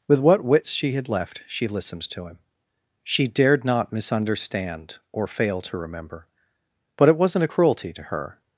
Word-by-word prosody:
With 145 Hz, -1 st, +5 dB
what 170 Hz, +8 st, +5 dB
wits 145 Hz, +5 st, +3 dB
she 145 Hz, -4 st, 0 dB
had 135 Hz, -1 st, -5 dB
left -, -, -5 dB
she 120 Hz, -, -3 dB
listened 90 Hz, -5 st, -3 dB
to 90 Hz, -1 st, -8 dB
him. 85 Hz, 0 st, -20 dB, 0.6 s
She 140 Hz, -, +2 dB
dared 135 Hz, +2 st, +3 dB
not 125 Hz, -2 st, 0 dB
misunderstand 105 Hz, -7 st, -3 dB
or -, -, -4 dB
fail 100 Hz, -5 st, -3 dB
to -, -, -8 dB
remember, 85 Hz, -1 st, -12 dB, 0.7 s
but 145 Hz, -, +7 dB
it 160 Hz, -, +5 dB
wasn't 185 Hz, 0 st, +2 dB
a -, -, +2 dB
cruelty 160 Hz, -, +1 dB
to -, -, -14 dB
her. -, -, -9 dB
115 Hz, 175 wpm, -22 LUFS, 90-145 Hz, 0.7 s, but